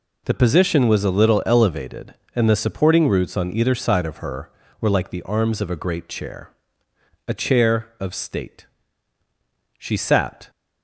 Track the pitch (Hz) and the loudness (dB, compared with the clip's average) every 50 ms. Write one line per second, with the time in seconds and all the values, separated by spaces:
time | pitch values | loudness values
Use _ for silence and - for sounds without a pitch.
0 | _ _ _ _ _ - - - 127 117 117 170 190 - - 147 123 113 107 101 | _ _ _ _ _ -6 0 2 2 4 4 2 2 4 2 2 4 4 2 2
1 | 101 98 92 98 107 110 110 101 - 90 120 120 117 92 76 76 65 64 - 55 | 2 0 2 2 4 4 4 2 2 2 4 4 4 2 0 -4 -10 -8 -12 -14
2 | 55 - - _ _ _ _ 123 117 110 107 - - 107 - - 151 156 160 170 | -14 -16 -20 _ _ _ _ 0 2 2 2 2 0 -6 -2 2 2 4 4 4
3 | 160 131 101 92 92 - - 98 90 90 90 110 117 127 127 - - - 104 90 | 2 4 2 2 0 0 -4 -4 -4 -4 -2 -2 0 0 -2 -2 0 0 0 0
4 | 85 80 76 - - 76 65 67 73 _ _ _ _ _ _ _ - 107 101 95 | -2 -4 -8 -8 -10 -8 -8 -8 -12 _ _ _ _ _ _ _ -2 0 0 0
5 | 87 - - 87 - - 104 110 113 113 110 101 104 82 87 80 - 90 85 85 | -2 -4 -8 -10 -6 -4 -2 0 0 0 -2 -4 -4 -6 -6 -6 -4 -4 -6 -6
6 | - - - - 80 64 50 50 - - _ _ _ _ _ _ _ _ _ _ | -8 -12 -12 -12 -10 -10 -12 -14 -16 -20 _ _ _ _ _ _ _ _ _ _
7 | _ _ _ _ _ - 113 - - - 131 123 117 113 113 110 113 _ _ _ | _ _ _ _ _ -8 -8 -6 0 2 2 4 4 4 2 0 -4 _ _ _
8 | 98 92 - - - - - 80 64 - _ - - _ _ _ _ _ _ _ | -8 -6 -6 -6 -8 -6 -6 -8 -8 -8 _ -20 -20 _ _ _ _ _ _ _
9 | _ _ _ _ _ _ _ _ _ _ _ _ _ _ _ _ - - 113 - | _ _ _ _ _ _ _ _ _ _ _ _ _ _ _ _ -8 -6 -6 -4
10 | - - 147 117 71 57 - _ - _ _ _ _ _ _ _ | 0 2 2 2 0 -2 -10 _ -20 _ _ _ _ _ _ _